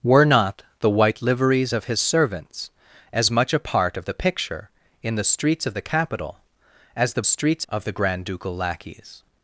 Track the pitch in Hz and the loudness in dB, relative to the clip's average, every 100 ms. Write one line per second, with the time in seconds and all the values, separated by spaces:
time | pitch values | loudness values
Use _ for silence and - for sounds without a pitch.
0 | 120 135 151 127 98 - - _ 110 104 | 6 6 8 4 2 -6 -20 _ 2 4
1 | 107 - 120 123 131 131 127 113 - 113 | 2 2 -2 0 2 2 0 -4 -4 -4
2 | - 165 139 90 - - - _ _ - | 0 2 0 -2 -12 -16 -16 _ _ -20
3 | _ 113 117 117 127 147 - 107 90 95 | _ -2 0 2 2 -2 0 0 0 -2
4 | 92 - 185 - - 80 - _ _ _ | -8 -2 -2 -2 -10 -10 -12 _ _ _
5 | 113 110 101 - 147 160 127 101 - 156 | -6 -4 -2 0 0 0 -4 -6 -4 -2
6 | 165 - 76 - _ _ _ _ _ - | -2 -6 -8 -10 _ _ _ _ _ -2
7 | 123 - 107 - 151 156 - 107 110 101 | -2 0 -2 0 0 -2 -4 -4 -4 -2
8 | 98 92 92 92 95 90 90 82 - - | -2 -2 -6 -6 -6 -4 -4 -6 -12 -18
9 | - - _ _ | -20 -20 _ _